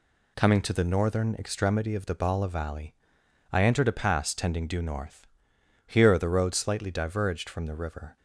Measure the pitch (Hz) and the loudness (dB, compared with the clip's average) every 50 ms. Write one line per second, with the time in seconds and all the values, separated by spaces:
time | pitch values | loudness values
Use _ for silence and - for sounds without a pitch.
0 | _ _ _ _ _ _ _ - - 104 104 98 - - 95 95 87 87 92 98 | _ _ _ _ _ _ _ 2 4 6 6 4 2 0 -2 0 0 0 2 0
1 | 104 110 - 113 110 113 107 - - - - - 104 98 104 107 107 110 107 101 | 0 0 0 0 -2 -2 -4 -4 -8 -10 -4 0 0 2 2 0 -2 -2 -6 -6
2 | 95 - 87 - 90 90 95 98 101 92 85 82 76 73 73 76 78 78 _ _ | -4 -6 -4 -2 0 0 0 0 -2 -4 -4 -6 -6 -6 -8 -10 -12 -14 _ _
3 | _ _ _ _ _ _ _ _ _ _ - 92 98 117 123 - 135 117 104 - | _ _ _ _ _ _ _ _ _ _ 2 4 4 4 4 4 2 0 0 0
4 | - 104 87 73 76 - - - - 90 80 82 82 80 90 87 85 80 73 67 | 0 0 0 0 -2 -4 -4 -2 -2 -2 -2 -2 -4 -4 -4 -4 -4 -4 -6 -6
5 | 69 - - - _ _ _ _ _ _ _ _ _ _ _ _ _ _ - 113 | -8 -12 -16 -20 _ _ _ _ _ _ _ _ _ _ _ _ _ _ 4 6
6 | 113 110 92 82 87 85 87 92 92 92 - - - - 104 104 - 98 87 - | 8 8 6 6 2 2 2 2 2 2 0 -2 -2 -2 -4 -4 -6 -8 -6 -4
7 | 80 82 90 104 104 98 85 - - - - 87 82 78 78 80 85 82 - - | -6 -4 -2 -2 -2 -2 -2 -4 -10 -10 -8 -8 -6 -6 -6 -6 -8 -8 -8 -12
8 | - 80 - _ | -16 -16 -18 _